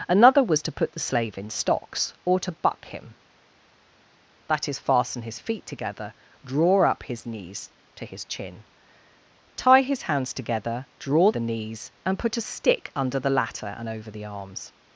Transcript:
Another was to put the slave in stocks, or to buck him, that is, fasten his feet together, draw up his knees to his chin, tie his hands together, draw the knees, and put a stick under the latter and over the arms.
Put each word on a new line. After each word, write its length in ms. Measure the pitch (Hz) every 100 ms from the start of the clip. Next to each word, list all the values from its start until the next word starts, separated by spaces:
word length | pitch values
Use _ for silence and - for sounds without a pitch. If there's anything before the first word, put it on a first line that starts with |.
| -
Another 360 | 196 240 269
was 180 | 226 151
to 80 | -
put 220 | - 170
the 60 | 151
slave 380 | - 123 113 98
in 120 | 104
stocks, 640 | - - - - - - -
or 140 | - 180
to 120 | -
buck 340 | 160 160 -
him, 300 | - - - - _ _ _ _ _ _ _ _ _ _ _ _ -
that 200 | 151 -
is, 120 | 135
fasten 440 | - 127 120 123
his 160 | 113 -
feet 260 | - 220 -
together, 480 | 127 107 104 104 - _ _ 127
draw 440 | 139 170 196 147
up 140 | -
his 220 | - 120 117
knees 440 | 113 87 101 - _ _ -
to 100 |
his 200 | 113 98
chin, 400 | - - 92 98 - _ _ _ _ _ _ _ _ -
tie 260 | 254 262
his 200 | 262 269
hands 300 | - 147 127
together, 540 | - 117 113 117 120 135 _
draw 340 | 139 151 190
the 100 | 127
knees, 520 | 117 113 107 110 - _
and 140 | 185 190
put 180 | 226 233
a 60 |
stick 480 | - - 262 - -
under 240 | 147 131 135
the 120 | 139
latter 440 | 135 110 - 104 -
and 100 | 113
over 220 | 110 110
the 140 | 104
arms. 480 | 104 101 98 98 - _ _